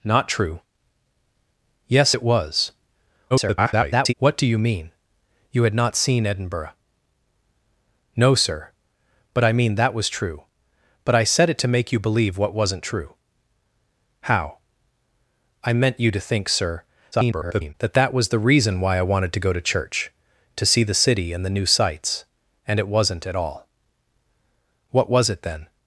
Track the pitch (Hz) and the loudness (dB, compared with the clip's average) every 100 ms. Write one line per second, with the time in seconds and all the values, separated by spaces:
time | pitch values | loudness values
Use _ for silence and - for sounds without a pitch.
0 | 107 117 - - 90 82 _ _ _ _ | 2 0 0 -2 -4 -4 _ _ _ _
1 | _ _ _ _ _ _ _ _ _ 127 | _ _ _ _ _ _ _ _ _ 2
2 | 139 - 120 117 78 - - _ _ _ | 4 2 2 0 0 -4 -6 _ _ _
3 | _ _ _ 131 101 101 104 104 76 120 | _ _ _ 0 2 0 2 2 2 2
4 | 127 120 139 - 127 113 113 98 82 _ | 0 2 0 2 0 2 0 -4 -8 _
5 | _ _ _ _ _ 123 113 110 120 - | _ _ _ _ _ 2 2 2 0 0
6 | - 123 104 98 92 87 78 _ _ _ | 0 0 0 -4 -6 -8 -8 _ _ _
7 | _ _ _ _ _ _ _ _ _ _ | _ _ _ _ _ _ _ _ _ _
8 | _ - 127 131 - 78 - _ _ _ | _ 2 4 4 0 -4 -12 _ _ _
9 | _ _ _ - 117 117 117 101 123 117 | _ _ _ 2 2 2 0 2 0 0
10 | 101 - 95 76 _ _ _ _ _ _ | -6 -4 -6 -8 _ _ _ _ _ _
11 | - 117 110 - 170 151 123 123 120 117 | 0 2 2 2 2 2 0 0 0 -2
12 | 107 110 104 92 101 107 101 95 - 104 | 0 2 0 0 -2 0 -2 -4 -6 -8
13 | 73 _ _ _ _ _ _ _ _ _ | -8 _ _ _ _ _ _ _ _ _
14 | _ _ - 107 76 - _ _ _ _ | _ _ -2 -2 -2 -12 _ _ _ _
15 | _ _ _ _ _ _ - 120 127 120 | _ _ _ _ _ _ -2 2 2 2
16 | 117 98 - 113 95 - 90 82 _ _ | 0 0 -2 -4 -2 -2 -2 -6 _ _
17 | _ - 120 82 80 101 76 - 117 - | _ 0 0 0 -4 -4 -6 -6 -2 0
18 | 131 127 113 113 113 147 107 92 92 92 | 2 0 0 0 4 4 2 0 0 0
19 | 92 98 92 92 95 87 - 92 - - | 2 0 0 -2 -2 -2 -2 -4 -4 -8
20 | - _ _ _ _ - - - 104 98 | -8 _ _ _ _ -4 0 2 2 2
21 | - 107 85 87 92 98 92 - 98 78 | 2 0 -2 -4 -4 -2 0 0 0 -2
22 | - - - _ _ _ - 104 98 107 | -8 -8 -12 _ _ _ -4 -2 0 0
23 | 101 90 92 92 80 73 _ _ _ _ | 0 -4 -6 -4 -6 -8 _ _ _ _
24 | _ _ _ _ _ _ _ _ _ 127 | _ _ _ _ _ _ _ _ _ 0
25 | - 123 113 95 87 78 78 _ | 2 2 2 -2 -8 -10 -16 _